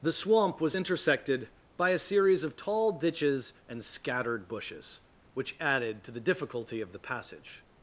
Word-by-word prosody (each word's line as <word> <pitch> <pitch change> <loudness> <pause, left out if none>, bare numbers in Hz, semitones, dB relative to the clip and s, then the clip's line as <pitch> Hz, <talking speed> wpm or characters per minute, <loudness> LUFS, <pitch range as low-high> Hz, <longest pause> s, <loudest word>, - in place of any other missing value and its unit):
The 165 - +2
swamp 200 0 +4
was 160 +2 +2
intersected 180 -7 +1 0.3
by 180 +1 +3
a 180 - +3
series 195 -3 +5
of 155 - -5
tall 215 +1 +1
ditches 150 - 0
and 115 -2 -10
scattered 120 -4 -1
bushes, - - -7 0.3
which 135 +1 -4
added 120 - 0
to 125 - -6
the 120 - -9
difficulty 115 -7 -2
of 95 -5 -9
the - - -14
passage. - - -7
150 Hz, 160 wpm, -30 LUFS, 120-185 Hz, 0.3 s, series